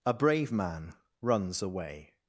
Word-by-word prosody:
A 125 -1 +2
BRAVE 150 +1 +4
MAN 85 -7 -3 0.2
RUNS 100 -7 +1
AWAY. 80 -6 -7
95 Hz, 130 wpm, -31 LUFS, 80-120 Hz, 0.2 s, BRAVE